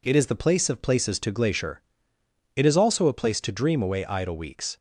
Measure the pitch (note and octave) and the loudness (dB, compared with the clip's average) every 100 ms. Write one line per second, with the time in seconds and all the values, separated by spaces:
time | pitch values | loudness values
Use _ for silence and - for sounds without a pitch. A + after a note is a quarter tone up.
0 | B2 D3 B2+ A2+ D#3+ F3+ - C3 - B2+ | 4 2 4 0 2 2 0 -2 0 0
1 | - G2 - G#2 A2+ F#2 D#2+ C2+ _ _ | 0 -2 -4 0 0 0 -6 -10 _ _
2 | _ _ _ _ _ - D3 D3+ A3+ - | _ _ _ _ _ 2 4 4 2 2
3 | E3+ - A2+ G#2 - G2 D3 D#3 F#2+ F#2+ | 0 0 -2 -2 -6 -2 0 0 0 -2
4 | F2+ G2 F2+ E2 D#2 - - - | -4 -4 -4 -6 -8 -10 -12 -10